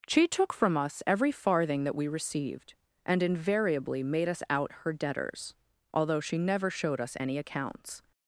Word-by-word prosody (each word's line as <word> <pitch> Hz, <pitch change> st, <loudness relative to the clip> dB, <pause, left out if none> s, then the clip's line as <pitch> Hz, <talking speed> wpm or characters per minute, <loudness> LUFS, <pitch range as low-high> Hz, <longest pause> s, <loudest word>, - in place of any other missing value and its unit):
She 320 Hz, +3 st, +7 dB
took 385 Hz, +2 st, +2 dB
from 205 Hz, -9 st, +3 dB
us 145 Hz, +1 st, -2 dB
every 205 Hz, +10 st, +4 dB
farthing 165 Hz, -, +2 dB
that 140 Hz, 0 st, -1 dB
we 145 Hz, 0 st, -1 dB
received, 150 Hz, -3 st, -4 dB, 0.3 s
and 180 Hz, 0 st, +3 dB
invariably 175 Hz, -6 st, +1 dB
made 160 Hz, +5 st, +1 dB
us 175 Hz, -, -4 dB
out 140 Hz, 0 st, +1 dB
her 165 Hz, -, -1 dB
debtors, 150 Hz, -2 st, -5 dB, 0.4 s
although 155 Hz, 0 st, +2 dB
she 165 Hz, +2 st, -3 dB
never 190 Hz, +3 st, +1 dB
showed 155 Hz, -7 st, -2 dB
us 120 Hz, +1 st, -5 dB
any 130 Hz, +1 st, -2 dB
accounts. 140 Hz, -2 st, -6 dB
160 Hz, 165 wpm, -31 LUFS, 145-185 Hz, 0.4 s, She